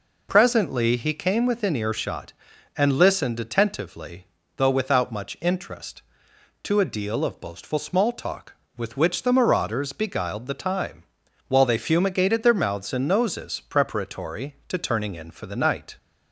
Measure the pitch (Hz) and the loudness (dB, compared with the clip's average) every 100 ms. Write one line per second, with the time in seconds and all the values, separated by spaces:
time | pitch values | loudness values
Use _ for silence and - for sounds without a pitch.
0 | _ _ _ 196 240 247 165 143 117 120 | _ _ _ 6 6 4 0 2 2 2
1 | 139 151 185 214 247 240 202 131 110 110 | -2 -2 -2 0 0 0 -2 0 -2 -2
2 | - 80 - _ _ - _ - 143 135 | -4 -6 -10 _ _ -20 _ 0 2 6
3 | 185 190 127 113 113 - 208 - 92 - | 4 4 -2 -4 -2 0 0 -2 -10 -10
4 | 78 87 - _ _ - 135 131 127 131 | -12 -12 -18 _ _ 0 0 0 2 2
5 | 123 110 98 - 170 185 - 85 - - | 2 -6 -8 -4 -2 -2 -6 -12 -14 -16
6 | _ _ _ _ _ _ - 208 160 110 | _ _ _ _ _ _ -2 0 0 -2
7 | 101 117 151 - 85 85 - 151 - 175 | -4 -2 -4 -4 -12 -12 -4 -4 0 0
8 | 220 233 92 76 - - _ - 117 127 | 0 -2 -8 -8 -14 -20 _ -8 -8 0
9 | 170 - 247 254 226 104 90 117 139 - | 0 2 0 2 4 2 2 -4 -6 -4
10 | 214 107 87 101 127 131 185 190 98 76 | -4 -2 -4 -6 -8 -6 -4 -4 -6 -8
11 | _ _ _ _ _ 131 123 113 - 165 | _ _ _ _ _ 4 4 2 2 2
12 | 190 185 190 226 240 214 107 101 - 127 | 4 2 2 4 4 4 2 -2 -4 -2
13 | 139 202 233 - 76 - _ 143 135 107 | 2 2 2 -4 -8 -12 _ 0 2 -2
14 | 95 - 85 85 143 - _ 175 - 113 | -4 -6 -6 -6 -8 -12 _ -6 -2 -2
15 | 107 85 80 - 95 104 151 90 - - | -2 -6 -10 -12 -8 -2 0 -2 -8 -20
16 | _ _ _ | _ _ _